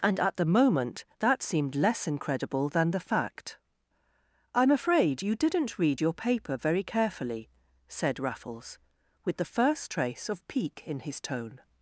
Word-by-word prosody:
And 200 -1 +3
at 195 - +1
the 175 - +2
moment 165 - +3
that 255 +4 +3
seemed 145 -5 -1
less 200 +8 +2
incredible 140 -1 -2
than 165 +2 +2
the 190 - -1
fact. 180 - -3 1.0
"I'm 255 +3 +6
afraid 290 - +3
you 210 +3 0
didn't 315 - 0
read 155 -5 +2
your 160 +1 +2
paper 225 - -1
very 160 +10 0
carefully," 140 - -2 0.4
said - - -2
Raffles, 115 -1 -7 0.5
with - - -2
the 175 - -1
first 270 - +1
trace 125 - -3
of 195 -3 -5
pique 250 - -4
in 145 -3 -5
his 145 0 -7
tone. 120 -5 -7
170 Hz, 155 wpm, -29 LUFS, 140-225 Hz, 1.0 s, I'm